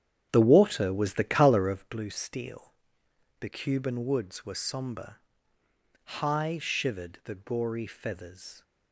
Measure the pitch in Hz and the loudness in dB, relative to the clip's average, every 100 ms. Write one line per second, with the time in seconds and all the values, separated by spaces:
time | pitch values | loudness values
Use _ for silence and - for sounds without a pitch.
0 | _ _ _ 120 113 160 202 - 95 95 | _ _ _ 4 8 8 8 0 -2 0
1 | 101 - - - 143 110 95 95 _ 110 | -2 -2 -2 6 6 6 2 -4 _ -10
2 | 104 - - 131 123 - - _ _ _ | -8 -10 -10 -12 -12 -14 -20 _ _ _
3 | _ _ _ _ 107 - - 135 131 120 | _ _ _ _ -12 -8 -4 -2 -2 -4
4 | 120 135 92 - 107 95 - 131 131 104 | -2 -2 -2 -10 -10 -8 -6 -6 -8 -10
5 | - - _ _ _ _ _ _ _ _ | -12 -20 _ _ _ _ _ _ _ _
6 | - - 147 151 156 165 - - 135 95 | -16 -4 -2 0 -2 -6 -4 -2 -2 -4
7 | 87 - - 95 - 117 117 117 107 - | -10 -14 -12 -12 -6 -4 -2 -4 -8 -10
8 | 117 87 90 92 - - _ _ _ | -10 -10 -12 -16 -18 -20 _ _ _